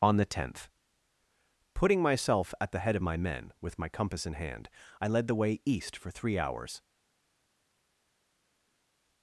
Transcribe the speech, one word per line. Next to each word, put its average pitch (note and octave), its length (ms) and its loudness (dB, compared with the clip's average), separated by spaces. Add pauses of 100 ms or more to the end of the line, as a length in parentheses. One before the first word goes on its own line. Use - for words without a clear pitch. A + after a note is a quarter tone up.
On G#2 140 6
the G2+ 80 6
Tenth, - 440 -6 (1040)
putting F#3+ 260 4
myself C3 580 2
at G#2 120 -4
the F#2+ 80 -2
head G#2 160 0
of F#2+ 80 0
my E2 160 0
men, E2 420 -4
with F2 200 -8
my E2 80 -2
compass F#2+ 400 -4
in D#2 60 -6
hand, C#2+ 340 -8 (320)
I G2+ 80 -2
led A2+ 200 2
the A#2+ 80 2
way G#2+ 300 2
east A#2+ 300 -2
for - 160 -10
three G#2+ 260 -2
hours. B1 440 -4 (2500)